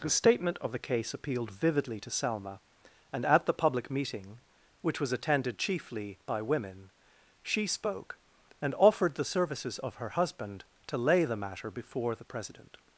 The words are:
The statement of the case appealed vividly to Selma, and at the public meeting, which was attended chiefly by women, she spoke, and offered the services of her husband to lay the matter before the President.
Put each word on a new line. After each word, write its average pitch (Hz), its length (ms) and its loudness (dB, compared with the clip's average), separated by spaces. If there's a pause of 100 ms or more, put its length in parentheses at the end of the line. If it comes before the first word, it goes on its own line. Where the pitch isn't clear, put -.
The 156 80 -4
statement 233 520 4
of 117 100 -4
the 120 80 -6
case 117 340 -2
appealed 120 380 -4
vividly 135 480 0
to - 100 -12
Selma, 101 520 -4 (520)
and 127 120 -2
at 151 200 6
the 160 80 0
public 127 380 2
meeting, 117 480 -6 (420)
which 160 200 -2
was 131 100 0
attended 127 480 0
chiefly 107 680 -4
by 110 160 -2
women, 98 500 -2 (520)
she 214 240 -2
spoke, - 500 -4 (440)
and 143 180 -2
offered 185 360 8
the 143 100 0
services 147 540 -2
of 123 180 -6
her 113 140 -6
husband 101 520 -2 (240)
to - 100 -4
lay 156 280 4
the 117 120 -2
matter 101 320 -6
before 117 460 -4
the 113 100 -12
President. - 540 -12 (180)